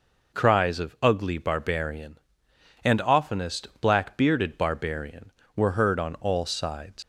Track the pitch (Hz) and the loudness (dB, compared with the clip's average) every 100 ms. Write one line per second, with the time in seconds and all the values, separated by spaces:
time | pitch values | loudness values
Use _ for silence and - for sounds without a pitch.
0 | _ _ _ - 117 104 90 85 82 _ | _ _ _ 2 4 6 4 -2 -8 _
1 | 127 104 98 82 82 80 76 82 78 78 | 2 2 -2 -4 -2 -2 -2 -4 -4 -8
2 | 76 - _ _ _ _ _ _ 123 110 | -14 -20 _ _ _ _ _ _ 0 0
3 | 113 147 147 98 87 - - _ 107 104 | 4 2 2 -6 -6 -8 -12 _ 2 2
4 | 95 - 139 156 87 - 82 78 82 78 | 0 0 0 2 -2 -2 -2 -2 -4 -6
5 | 73 82 - _ _ - 104 92 107 87 | -10 -14 -20 _ _ 0 0 2 2 2
6 | 82 80 101 90 85 - 82 76 82 - | -4 -4 -2 -2 -2 -6 -6 -8 -14 -18